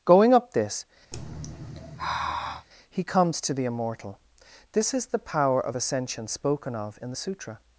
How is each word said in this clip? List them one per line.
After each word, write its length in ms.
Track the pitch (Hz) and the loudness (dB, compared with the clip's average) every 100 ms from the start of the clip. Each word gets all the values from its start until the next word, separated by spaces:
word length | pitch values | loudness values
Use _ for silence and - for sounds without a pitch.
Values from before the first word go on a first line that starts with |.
Going 300 | - 185 226 | 8 8 10
up 200 | 247 240 | 6 4
this, 340 | 120 104 - - _ _ - - - - - - - - - - - - - - - _ - _ | -2 0 -4 -12 _ _ -14 -12 -12 -12 -12 -14 -14 -16 -10 -6 -4 -4 -4 -8 -12 _ -20 _
he 140 | - | -6
comes 380 | 170 185 175 - | 0 4 4 2
to 120 | - | -2
the 120 | 135 | -2
immortal." 560 | 123 120 113 113 104 98 _ _ - - _ | -2 -2 -4 -6 -12 -14 _ _ -20 -20 _
This 240 | 214 220 | -2 0
is 120 | 262 - | -2 -2
the 120 | 220 | -6
power 400 | - 160 139 131 | -2 2 4 2
of 180 | - | 0
ascension 520 | 120 - 135 127 - 110 | -4 -2 -4 -4 -8 -8
spoken 480 | - 143 147 139 | -4 -2 -2 -4
of 240 | 117 104 - | -6 -8 -8
in 120 | 123 | -10
the 60 | 127 | -8
Sutra. 440 | - 190 - 107 _ | -8 -8 -12 -16 _